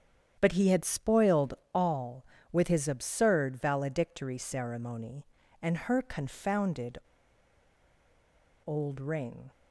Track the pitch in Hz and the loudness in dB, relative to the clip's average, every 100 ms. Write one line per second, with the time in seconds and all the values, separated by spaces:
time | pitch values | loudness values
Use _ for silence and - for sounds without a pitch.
0 | _ _ _ _ 196 175 196 185 - - | _ _ _ _ 2 4 4 4 2 -4
1 | - 220 214 160 135 - _ 180 180 143 | 2 4 6 4 2 -6 _ 0 0 0
2 | 123 127 - - _ 170 175 170 143 131 | -6 -12 -18 -20 _ 0 4 2 2 -4
3 | - - 226 175 135 131 147 143 139 131 | -6 2 4 4 2 -2 -2 0 0 -2
4 | 170 - 135 127 - 131 120 120 120 117 | -2 -4 -8 -6 -6 -6 -4 -6 -8 -8
5 | 113 139 - _ _ _ 170 165 - 254 | -10 -12 -18 _ _ _ -4 -4 0 -2
6 | 247 - 135 - 202 208 196 151 120 123 | -2 -8 -8 -6 -2 0 0 -2 -8 -12
7 | _ _ _ _ _ _ _ _ _ _ | _ _ _ _ _ _ _ _ _ _
8 | _ _ _ _ _ _ - 151 143 135 | _ _ _ _ _ _ -6 -4 -4 -6
9 | 135 156 120 113 127 _ _ | -6 -4 -6 -10 -18 _ _